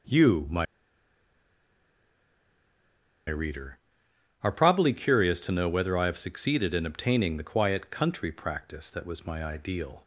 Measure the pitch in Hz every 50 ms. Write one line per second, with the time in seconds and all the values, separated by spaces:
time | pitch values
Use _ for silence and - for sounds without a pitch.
0 | _ - 123 160 160 127 92 78 73 71 82 85 85 _ _ _ _ _ _ _
1 | _ _ _ _ _ _ _ _ _ _ _ _ _ _ _ _ _ _ _ _
2 | _ _ _ _ _ _ _ _ _ _ _ _ _ _ _ _ _ _ _ _
3 | _ _ _ _ _ 78 78 76 80 78 71 69 67 69 69 _ _ _ _ _
4 | _ _ _ _ _ _ _ _ - 104 101 - 160 170 180 190 175 147 117 -
5 | - 143 135 117 95 87 85 - - - 95 87 90 85 85 92 92 92 92 90
6 | 90 90 87 - - 95 - - - 139 147 139 104 85 82 85 82 80 76 -
7 | - 123 123 123 101 87 80 76 - - - 110 107 98 98 95 - _ - -
8 | 156 170 175 - - 82 78 - - 82 76 - - - 80 78 - - - -
9 | - 87 85 - - 87 80 80 80 78 78 76 76 95 92 87 78 67 67 -
10 | _